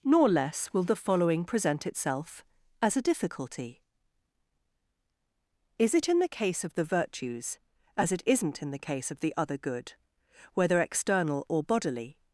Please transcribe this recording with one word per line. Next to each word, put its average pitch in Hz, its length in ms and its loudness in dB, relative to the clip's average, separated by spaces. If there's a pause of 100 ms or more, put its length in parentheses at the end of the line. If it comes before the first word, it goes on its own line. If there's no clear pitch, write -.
Nor 294 260 6
less 151 440 0
will 185 100 2
the 180 120 2
following 175 500 2
present 160 400 0
itself - 580 -6 (380)
as 220 160 2
a 269 40 0
difficulty. 135 840 -4 (2000)
Is 226 160 2
it 330 140 2
in 349 120 4
the 359 80 2
case - 360 -4
of 170 100 -10
the 170 100 0
virtues 127 760 -4 (380)
as 185 160 0
it 180 120 -2
isn't 196 380 2
in 147 80 -6
the 139 80 -8
case 139 320 -6
of 143 100 -12
the 160 160 -2
other 143 220 -2
good, 123 360 -6 (600)
whether 175 260 4
external 165 680 0
or 160 160 0
bodily 143 560 -2 (140)